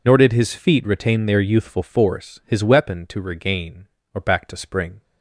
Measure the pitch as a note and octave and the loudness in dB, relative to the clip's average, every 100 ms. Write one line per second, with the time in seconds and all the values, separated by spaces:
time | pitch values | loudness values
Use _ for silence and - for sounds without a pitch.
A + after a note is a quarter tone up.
0 | A#2+ C3 C3 A#2 A2+ - - C#3+ G2+ G2 | 4 6 4 4 -2 -2 0 0 0 -2
1 | A2+ A2+ G#2+ G2+ G2 A2 - - - - | -2 -2 0 0 2 0 0 -8 -4 0
2 | G2+ - - - _ G#2+ G#2+ C3+ - F2 | 0 -2 -14 -20 _ -4 2 2 2 -12
3 | E2+ G2+ F#2+ E2+ F#2+ F#2+ E2 F2 F#2+ _ | -10 -10 -10 -8 -4 -6 -8 -16 -20 _
4 | _ G2+ - F2+ - F#2 - F#2+ E2+ G2 | _ -8 -2 -4 -4 -18 -8 -6 -6 -12
5 | _ _ | _ _